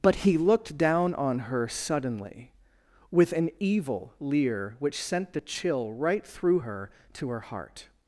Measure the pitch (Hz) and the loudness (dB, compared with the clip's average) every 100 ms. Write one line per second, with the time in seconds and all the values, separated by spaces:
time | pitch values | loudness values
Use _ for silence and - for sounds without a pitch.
0 | 196 - 196 165 175 226 - 151 160 165 | 4 4 4 4 4 4 0 0 2 4
1 | 180 170 139 127 117 127 117 - - 151 | 2 0 -2 -2 -2 -2 -2 -6 -4 -2
2 | 131 110 98 - 120 _ _ _ _ _ | -2 -6 -10 -14 -20 _ _ _ _ _
3 | _ 170 175 165 165 - 196 214 139 104 | _ 4 4 4 0 0 0 0 0 -6
4 | - _ 143 147 131 107 98 117 143 - | -6 _ 0 2 2 0 -6 -4 -4 -4
5 | - 180 190 151 - - 180 135 113 113 | -4 -4 -4 -8 -8 -4 -2 -2 -4 -2
6 | 160 202 - - 180 180 117 101 98 - | -2 -2 -6 -2 2 2 0 -8 -10 -16
7 | _ - 135 117 - 107 69 - - _ | _ -8 -6 -6 -8 -10 -10 -16 -20 _